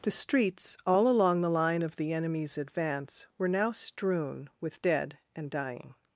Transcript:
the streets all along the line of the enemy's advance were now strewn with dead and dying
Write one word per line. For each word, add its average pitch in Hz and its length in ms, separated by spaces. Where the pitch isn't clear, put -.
the 220 60
streets - 760
all 190 220
along 185 340
the 175 80
line 165 340
of 160 120
the 156 160
enemy's 160 460
advance 143 720
were 185 100
now 196 240
strewn 151 800
with - 220
dead 147 380
and 151 160
dying 131 420